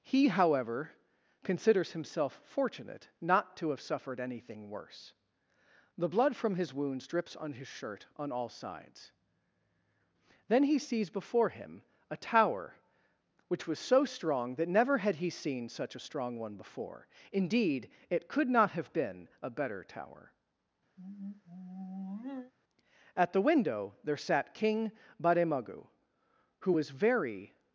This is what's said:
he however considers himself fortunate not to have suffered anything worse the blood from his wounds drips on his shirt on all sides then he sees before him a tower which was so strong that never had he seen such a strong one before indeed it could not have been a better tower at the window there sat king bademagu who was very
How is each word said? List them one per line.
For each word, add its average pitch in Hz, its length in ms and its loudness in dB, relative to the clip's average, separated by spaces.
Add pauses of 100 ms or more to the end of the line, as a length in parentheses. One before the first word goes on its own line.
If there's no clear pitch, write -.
he 269 280 4
however 147 640 2 (500)
considers 190 480 2
himself 151 520 -4
fortunate - 640 -6 (100)
not 175 380 2
to 165 120 -2
have 135 120 -4
suffered 131 380 -6
anything 113 500 -10
worse - 440 -14 (840)
the 165 120 0
blood 240 260 2
from 214 200 -2
his 170 180 -4
wounds 135 340 -4
drips - 280 -4
on 156 180 -8
his 123 140 -12
shirt - 480 -12
on 147 160 -6
all 120 180 -4
sides - 600 -14 (1400)
then 254 160 4
he 285 160 4
sees 220 300 -2
before 208 400 0
him 104 340 -12 (260)
a - 80 -8
tower 156 580 2 (720)
which - 200 -4
was 156 120 -2
so 269 260 4
strong 127 500 -2
that 160 140 -2
never 240 300 4
had 190 180 0
he 170 120 -2
seen 127 400 -4
such - 260 -8
a 131 40 -10
strong 123 400 -6
one 107 180 -8
before - 500 -12 (240)
indeed 185 580 2 (200)
it 175 180 0
could 269 220 0
not 233 220 6
have 160 200 -6
been 92 380 -2 (120)
a 139 80 -6
better 113 340 -4
tower - 500 -16 (2750)
at 180 180 4
the 190 80 4
window 143 600 2
there 147 140 -2
sat - 360 0
king 214 380 0 (280)
bademagu 156 680 2 (720)
who 185 120 2
was 156 220 2
very 135 640 0 (200)